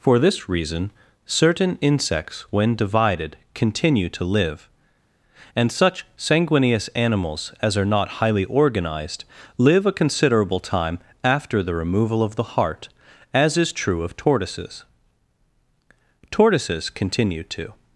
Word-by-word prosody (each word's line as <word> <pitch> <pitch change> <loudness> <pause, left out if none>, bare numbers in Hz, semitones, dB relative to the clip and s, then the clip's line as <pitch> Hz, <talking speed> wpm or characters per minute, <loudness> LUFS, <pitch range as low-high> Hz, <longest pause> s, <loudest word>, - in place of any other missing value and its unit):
For 130 -3 +5
this 185 - +2
reason 85 +2 -3 0.4
certain 175 +3 +3
insects, 145 -1 -1
when 105 +3 +1
divided, 110 -7 0 0.2
continue 115 - +1
to 90 - -6
live, 90 -5 -1 0.9
and 120 -1 +2
such 185 +4 +2
sanguineous 150 - +2
animals 100 -10 -2
as 105 -1 0
are 100 - +1
not 100 -2 -1
highly 110 -3 +2
organized 95 - -1 0.3
live 155 +11 +5
a 200 - +3
considerable 115 - +2
time 85 -2 -3 0.2
after 125 -5 +1
the 90 -1 -4
removal 105 +7 0
of 110 0 -3
the 120 -1 -3
heart, - - -2 0.4
as 150 +5 +3
is 170 -1 +2
true 95 - -2
of 85 - -8
tortoises. - - -2 1.5
Tortoises 155 - +2
continue 95 -4 -2
to - - -10
110 Hz, 125 wpm, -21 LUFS, 95-145 Hz, 1.5 s, For